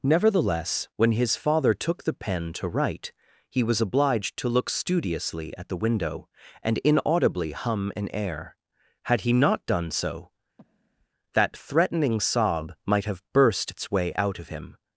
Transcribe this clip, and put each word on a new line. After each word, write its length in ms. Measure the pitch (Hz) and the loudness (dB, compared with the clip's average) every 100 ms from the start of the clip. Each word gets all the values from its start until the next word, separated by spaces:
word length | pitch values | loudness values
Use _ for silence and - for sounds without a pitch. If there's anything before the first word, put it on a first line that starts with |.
Nevertheless 840 | 135 165 220 190 110 82 80 - - | 4 4 4 4 2 0 -2 -6 -8
when 160 | - 113 | 0 2
his 240 | 110 123 | 2 0
father 400 | - 151 156 131 | 0 0 2 2
took 300 | 104 - 170 | 2 -2 -2
the 80 | - | -4
pen 400 | - - 90 85 | -4 -4 -2 -4
to 140 | 82 90 | -4 -4
write 440 | 107 139 82 - _ _ _ _ | -2 -4 -6 -12 _ _ _ _
he 120 | 131 | -2
was 200 | 113 117 | 0 2
obliged 540 | 107 131 143 120 - - | 2 2 2 2 -2 -4
to 120 | 123 | 0
look 200 | 120 - | 0 0
studiously 840 | - - 180 104 80 - 82 78 82 | -6 -2 0 0 -4 -4 -6 -8 -10
at 120 | 90 | -6
the 80 | 90 | -2
window 540 | 113 113 82 80 - _ - - | 0 2 0 -4 -12 _ -20 -6
and 160 | - 113 151 | -2 0 4
inaudibly 640 | 151 - 170 123 90 80 | 4 2 2 2 0 -4
hum 400 | 71 120 107 98 - | -4 -2 -2 -2 -4
an 120 | 104 | -4
air. 420 | 107 101 76 - _ _ _ _ _ - | -4 -4 -6 -10 _ _ _ _ _ -2
Had 160 | 120 | 0
he 120 | 120 | 2
not 320 | 120 147 214 - | 4 4 0 0
done 240 | 92 82 | -2 -2
so, 380 | - 85 80 82 _ _ _ - _ _ _ _ _ _ | -4 -6 -6 -14 _ _ _ -20 _ _ _ _ _ _
that 220 | - 104 - | 0 0 -2
threatening 640 | - 139 185 165 139 110 | -2 0 2 0 0 0
sob 540 | - 120 107 82 78 - - | 0 0 2 0 -4 -8 0
might 200 | 104 107 | 0 0
have 180 | 92 _ | -6 _
burst 380 | 135 131 - - | 4 4 2 -8
its 200 | - - | -10 -2
way 220 | 98 90 78 | 0 0 -2
out 220 | 101 92 | -2 -4
of 100 | 82 | -10
him. 300 | 76 78 80 _ | -10 -12 -18 _